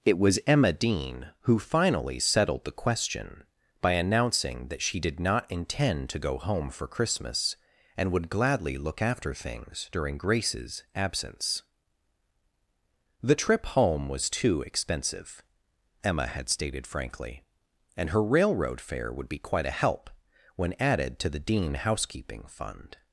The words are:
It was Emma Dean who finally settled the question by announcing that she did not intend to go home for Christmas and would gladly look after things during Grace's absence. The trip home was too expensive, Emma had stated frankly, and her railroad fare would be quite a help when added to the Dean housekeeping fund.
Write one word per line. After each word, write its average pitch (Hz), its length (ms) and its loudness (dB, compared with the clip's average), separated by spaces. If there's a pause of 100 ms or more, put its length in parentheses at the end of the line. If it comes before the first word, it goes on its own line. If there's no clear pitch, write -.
It 95 140 6
was 98 300 6
Emma 139 260 8
Dean 69 540 0 (140)
who 113 180 4
finally 95 580 2
settled 78 480 2
the - 60 -4
question - 720 -4 (380)
by 90 100 6
announcing 87 760 2
that - 120 -8
she - 180 -2
did 78 220 -2
not 95 320 0
intend 87 580 -2
to - 80 -6
go 69 200 -2
home 80 320 -2
for - 180 -8
Christmas - 680 -4 (420)
and 92 120 2
would 87 200 0
gladly 101 480 0
look 76 240 -4
after 107 320 -2
things - 580 -10
during 71 240 -2
Grace's 90 680 -2 (100)
absence. - 680 -4 (1600)
The 120 140 6
trip - 320 2
home 78 420 4
was 67 200 -4
too 80 340 2
expensive, - 800 -6 (640)
Emma 78 220 2
had 67 220 -6
stated 67 380 -4
frankly, 62 560 -8 (540)
and 85 140 -2
her 107 120 4
railroad 107 560 2
fare 58 340 -6
would 65 140 -6
be 71 120 -8
quite 80 280 -2
a 65 40 -2
help - 380 0 (460)
when 90 240 -2
added 78 400 0
to 90 100 -2
the 71 120 -4
Dean 85 340 0
housekeeping - 720 -4
fund. - 520 -14 (140)